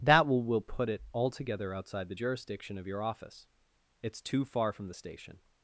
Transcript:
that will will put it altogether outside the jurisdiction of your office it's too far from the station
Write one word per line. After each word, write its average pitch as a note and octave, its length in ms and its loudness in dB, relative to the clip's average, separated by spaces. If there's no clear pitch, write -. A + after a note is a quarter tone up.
that D3+ 240 8
will C3 180 4
will A#2 180 4
put - 280 -2
it G#2 140 -4
altogether A2+ 640 -2
outside F#2+ 340 -6
the F#2+ 60 -6
jurisdiction G#2+ 640 -6
of F#2 100 -8
your G2 140 -4
office - 460 -8
it's - 200 -6
too C3+ 240 0
far A2 260 0
from G2+ 200 -6
the F2 40 -10
station E2 480 -14